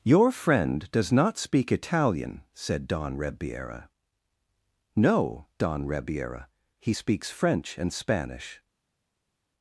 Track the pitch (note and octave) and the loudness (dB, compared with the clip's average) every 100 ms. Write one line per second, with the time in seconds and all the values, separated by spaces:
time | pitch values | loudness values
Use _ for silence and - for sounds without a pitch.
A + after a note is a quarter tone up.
0 | A2+ E3 A#3+ B3+ - C3 C#2+ C#2 - A2+ | 6 6 6 2 2 4 2 -2 -2 -2
1 | F#2+ B2 F#3+ - - C#3 B2 G#2 - E3+ | 2 4 4 0 0 0 2 -2 0 0
2 | C#3 D#2+ A#1+ A1+ - - - D2 C2+ E2+ | 2 0 -4 -10 -18 -12 -4 -4 -2 -4
3 | D2 C2+ D2 - C#2+ A#1+ B1+ A#1 - _ | -4 -4 -6 -6 -8 -8 -10 -12 -16 _
4 | _ _ _ _ _ _ _ _ _ - | _ _ _ _ _ _ _ _ _ 4
5 | C3 G#3+ D2+ A#1 - _ F#2 D2+ C#2 D2 | 4 4 0 -6 -16 _ -2 -2 -2 -4
6 | B1 D2 B1 B1 - _ _ _ - G#2+ | -4 -6 -6 -10 -16 _ _ _ -4 -2
7 | - G2 - - F3 G#2+ - - F2 - | 0 -2 -4 -2 0 0 -4 -6 -6 -4
8 | - G#2 B1+ A#1+ - - _ _ _ _ | -2 -2 -2 -10 -16 -18 _ _ _ _
9 | _ _ _ _ _ _ | _ _ _ _ _ _